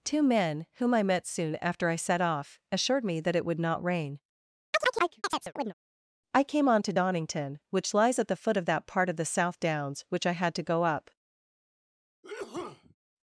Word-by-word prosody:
Two 300 +1 +1
men, 175 - +2
whom 245 -1 +1
I 225 -3 +4
met 185 -3 +1
soon 160 -3 -3
after 175 0 -1
I 165 - +1
set 175 +2 0
off, 160 -5 -2
assured 230 +7 +2
me 170 -5 -1
that 175 +2 0
it 170 - +1
would 170 -1 -2
not 165 +1 -1
rain. 160 -5 -2 2.1
I 260 - +6
came 290 -1 +2
on 220 -3 +6
to 205 - -2
Donnington, 160 -6 -1
which 190 +2 -1
lies 235 +5 +5
at 230 - +1
the 190 - 0
foot 220 +4 0
of 190 - 0
that 165 -3 0
part 185 -1 +1
of 175 - -2
the 165 - -2
South 175 +2 0
Downs 145 -4 -2
which 180 0 -2
I 175 - +3
had 175 -2 -1
to 175 - -3
go 170 +1 +1
up. 165 -3 -1
175 Hz, 180 wpm, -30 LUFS, 165-200 Hz, 2.1 s, I